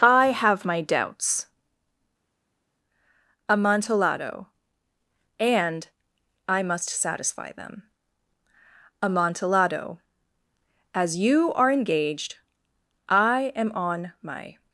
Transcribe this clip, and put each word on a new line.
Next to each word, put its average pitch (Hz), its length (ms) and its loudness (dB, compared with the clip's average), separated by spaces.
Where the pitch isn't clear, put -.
"I 254 300 6
have 208 340 2
my 170 160 -2
doubts." - 640 -2
"Amontillado!" 202 1000 0
"And 175 520 0
I 190 140 0
must 175 260 -4
satisfy - 640 -6
them." - 380 -18
"Amontillado!" 180 1000 0
"As 170 220 0
you 285 360 2
are 254 180 2
engaged, 156 680 -2
I 240 440 2
am 220 180 -2
on 175 500 -6
my - 340 -12